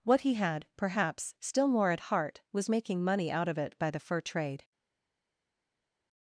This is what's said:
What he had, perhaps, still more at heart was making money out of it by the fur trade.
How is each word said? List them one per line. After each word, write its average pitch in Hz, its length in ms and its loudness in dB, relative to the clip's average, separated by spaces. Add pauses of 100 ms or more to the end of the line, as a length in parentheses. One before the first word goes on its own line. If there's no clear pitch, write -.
What 254 180 4
he 269 120 2
had, 170 320 0 (120)
perhaps, 190 600 -2
still - 280 0
more 214 240 4
at - 200 -2
heart 165 300 -2 (100)
was 202 160 -2
making 220 360 -2
money 190 280 0
out 165 160 -2
of 160 120 -2
it - 180 -6
by 156 140 -2
the 156 80 -8
fur 170 200 -4
trade. 147 460 -6 (1600)